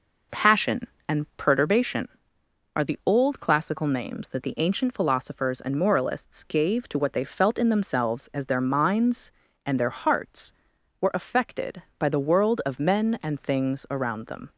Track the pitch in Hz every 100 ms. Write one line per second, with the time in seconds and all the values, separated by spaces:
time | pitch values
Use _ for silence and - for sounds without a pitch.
0 | _ _ _ - 214 214 - 110 - _
1 | - 151 147 - - 139 151 214 247 117
2 | - _ _ _ _ _ _ - 147 143
3 | - 220 269 269 - 151 - 151 151 131
4 | 110 - - 131 127 - 165 196 254 -
5 | 160 131 - - 131 127 135 139 196 160
6 | 127 - - - - 156 160 233 - 143
7 | 139 131 139 - 196 - 233 214 196 127
8 | 117 120 - 143 135 127 131 143 160 214
9 | 240 240 - _ _ _ - 131 120 -
10 | 311 233 - - - _ _ _ _ _
11 | 185 175 - 254 247 - - 180 - _
12 | 147 147 143 180 214 233 143 131 151 202
13 | 220 226 160 147 - 135 131 139 - 139
14 | 123 107 113 - -